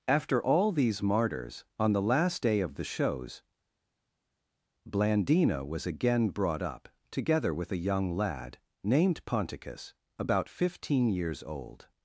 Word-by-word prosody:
"After 135 -2 +3
all 180 +11 +4
these 120 - +1
martyrs, 100 - -1
on 110 -1 +3
the 100 - +2
last 150 - +2
day 110 -4 +2
of 80 -7 -3
the - - -6
shows, 65 -1 -3 1.4
Blandina 105 - +3
was 80 +4 -6
again 115 +7 +1
brought 90 -5 -2
up, - - -7 0.2
together 160 - +1
with 85 +3 -6
a 95 - -1
young 95 0 -1
lad, 75 -12 -4 0.2
named 155 - +3
Ponticus, 105 -8 -5 0.3
about - - 0
fifteen 145 -8 0
years 85 -5 -3
old. 70 -2 -11
105 Hz, 135 wpm, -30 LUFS, 85-130 Hz, 1.4 s, all